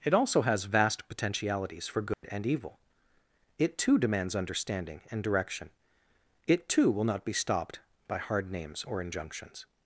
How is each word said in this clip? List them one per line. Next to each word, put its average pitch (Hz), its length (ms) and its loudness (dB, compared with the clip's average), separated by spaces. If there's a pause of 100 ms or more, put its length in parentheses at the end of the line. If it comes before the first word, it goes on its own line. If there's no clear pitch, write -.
It 151 100 4
also 214 280 4
has 110 220 2
vast 107 440 2
potentialities 101 800 -4
for - 140 -2
good 104 300 -6
and 101 140 -6
evil. 123 340 -4 (760)
It, 160 200 2
too, 277 220 6
demands 101 360 0
understanding 90 680 -4 (100)
and 110 120 -4
direction. 95 460 0 (760)
It, 170 200 2
too, 254 240 4
will 104 120 0
not 107 200 0
be 110 100 -4
stopped - 460 -2 (280)
by 95 100 -4
hard 95 340 -2
names 80 320 -8
or 104 160 -4
injunctions. 85 680 -10 (180)